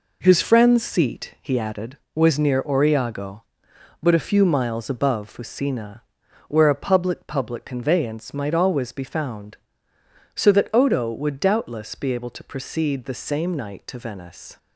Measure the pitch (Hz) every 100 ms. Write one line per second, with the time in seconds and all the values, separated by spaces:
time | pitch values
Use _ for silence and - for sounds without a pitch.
0 | _ _ 180 175 - 233 240 240 - -
1 | 131 - - _ - 123 110 107 117 -
2 | _ - 160 139 147 131 147 135 151 143
3 | 120 104 98 104 _ _ _ _ - _
4 | 170 165 - 202 190 143 120 113 - 120
5 | 139 113 104 - 117 - 143 127 104 110
6 | _ _ _ _ _ 151 151 143 - 185
7 | 175 170 - 147 117 120 - 123 123 175
8 | 117 110 - 143 143 165 190 156 123 -
9 | 131 160 143 107 104 - _ _ _ _
10 | _ _ _ - 214 196 - 233 277 160
11 | 117 113 147 139 190 220 - 113 104 -
12 | 139 120 120 - - 135 - - 156 139
13 | 123 127 - 147 175 165 107 101 - 127
14 | 117 98 87 - - - _